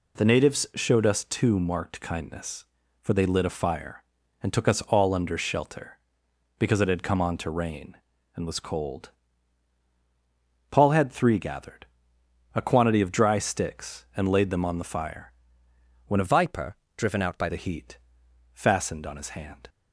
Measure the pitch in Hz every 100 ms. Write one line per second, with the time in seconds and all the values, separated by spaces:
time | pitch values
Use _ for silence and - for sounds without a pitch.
0 | _ - 107 123 143 - - - - 120
1 | 107 101 - - 123 98 87 87 80 -
2 | - 85 73 - - - - _ _ _
3 | - 98 92 92 90 - 90 80 71 -
4 | _ _ _ _ 98 117 117 107 - 107
5 | 98 92 87 85 - 87 - - - -
6 | _ _ _ _ _ _ 107 107 95 87
7 | - 95 87 85 82 82 85 76 73 -
8 | _ _ _ - 82 - - 82 71 67
9 | - _ _ _ _ _ _ _ _ _
10 | _ _ _ _ _ _ _ - 143 156
11 | 131 - 123 104 - 67 - - - _
12 | _ _ _ _ _ 117 - 127 117 110
13 | 92 95 107 104 - - 90 - - -
14 | _ - 95 98 98 90 87 87 82 -
15 | 78 78 - _ _ _ _ _ _ _
16 | _ 101 92 156 180 - 69 - _ -
17 | 110 104 92 - 85 87 - 78 - -
18 | _ _ _ _ _ - - 95 - 78
19 | 76 73 73 87 76 - - _ _